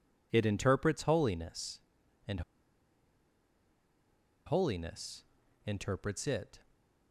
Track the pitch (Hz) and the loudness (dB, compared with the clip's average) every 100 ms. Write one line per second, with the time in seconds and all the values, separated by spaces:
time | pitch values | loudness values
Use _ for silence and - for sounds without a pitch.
0 | _ _ _ 113 110 101 131 135 160 151 | _ _ _ 2 4 2 4 4 2 0
1 | - 165 131 85 82 - - - _ _ | 2 2 2 -2 -6 -10 -12 -14 _ _
2 | _ _ - 95 - _ _ _ _ _ | _ _ -8 -8 -8 _ _ _ _ _
3 | _ _ _ _ _ _ _ _ _ _ | _ _ _ _ _ _ _ _ _ _
4 | _ _ _ _ - 170 175 90 82 - | _ _ _ _ -2 2 2 0 -4 -8
5 | - - _ _ _ _ - 101 - 95 | -14 -14 _ _ _ _ -6 -4 -4 -4
6 | 104 98 143 110 - - _ _ _ _ | -4 -4 -2 -4 -6 -18 _ _ _ _
7 | _ | _